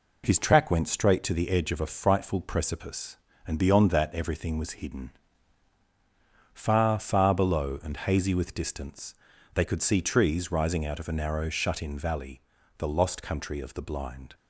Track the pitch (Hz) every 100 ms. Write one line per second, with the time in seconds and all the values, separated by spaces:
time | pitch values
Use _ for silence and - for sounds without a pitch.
0 | _ _ - 95 - 151 - 85 76 -
1 | 104 95 - 85 87 90 78 76 76 -
2 | - 98 - 98 - 95 - - - -
3 | - - _ _ - 80 92 101 101 80
4 | 76 82 82 78 82 78 78 - 69 67
5 | 64 _ _ _ _ _ _ _ _ _
6 | _ _ _ _ _ - - 110 110 107
7 | - 98 95 95 92 82 69 69 73 73
8 | - 98 95 90 85 - 82 - 71 -
9 | - - _ _ _ - 85 85 - 98
10 | - 123 90 82 87 82 82 85 76 73
11 | 78 80 78 78 80 - 98 80 76 71
12 | 82 80 67 67 _ _ _ _ 78 76
13 | 87 - - 73 - 73 64 - 71 73
14 | 65 64 64 -